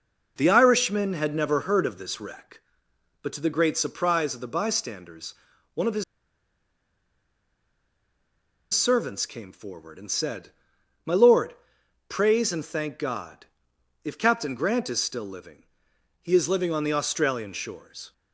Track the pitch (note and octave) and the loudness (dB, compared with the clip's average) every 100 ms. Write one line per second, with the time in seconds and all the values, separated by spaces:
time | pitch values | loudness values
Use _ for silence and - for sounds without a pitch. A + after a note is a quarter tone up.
0 | _ _ _ - D3+ G#3+ B3+ B3 - G3+ | _ _ _ 0 4 8 8 6 2 0
1 | G3 E3+ D3+ D3+ D3 D3 E3 G3+ C#3+ F#2 | -2 -2 -2 0 0 0 2 0 0 -6
2 | F#2+ - G2 - _ - _ _ _ _ | -10 -10 -10 -14 _ -20 _ _ _ _
3 | _ _ C#3 - D#3+ D3 D#3+ D#3 C#3+ - | _ _ -8 -4 -4 2 2 2 -4 -2
4 | F3 E3+ D3+ B2 B2 D3+ G#3+ - - G2 | 0 0 -2 -6 -6 -4 -2 -2 -4 -12
5 | F2 E2 - - _ _ _ - G#3+ G#3 | -16 -16 -16 -16 _ _ _ -4 -2 -2
6 | F#3+ _ _ _ _ _ _ _ _ _ | -8 _ _ _ _ _ _ _ _ _
7 | _ _ _ _ _ _ _ _ _ _ | _ _ _ _ _ _ _ _ _ _
8 | _ _ _ _ _ _ _ - - B3 | _ _ _ _ _ _ _ -2 2 2
9 | D3 G2 - A#2+ F#2+ - G2+ F2 D#2 D#2+ | 0 -8 -8 -10 -14 -14 -12 -12 -16 -16
10 | G2+ - D3+ G#2 - _ _ _ _ _ | -6 -4 -4 -6 -12 _ _ _ _ _
11 | - F3+ A#3+ G3+ - - _ _ _ _ | -2 6 8 8 4 -10 _ _ _ _
12 | _ - G#3 A3+ A3+ E3+ - D#3+ D3+ - | _ 0 4 4 2 -4 -4 -6 -6 -4
13 | C#3 A2+ E2+ D#2 - _ _ _ _ _ | -4 -4 -8 -18 -20 _ _ _ _ _
14 | D#3 - A3+ A#3 C#3+ A#2+ E3+ B3 F#3+ A#2 | -10 0 2 2 -4 -2 0 0 -2 -4
15 | - B2 G2+ F#2 E2+ D2+ _ _ _ _ | -4 -6 -8 -10 -14 -20 _ _ _ _
16 | _ _ - F3+ D3+ F#3 F3 D#3 D3+ D3 | _ _ 2 2 2 -2 0 -2 0 -2
17 | C#3+ - D3 B2+ G#2 F#2 - F2 - - | -2 0 0 0 -8 -10 -10 -12 -16 -18
18 | - _ _ | -18 _ _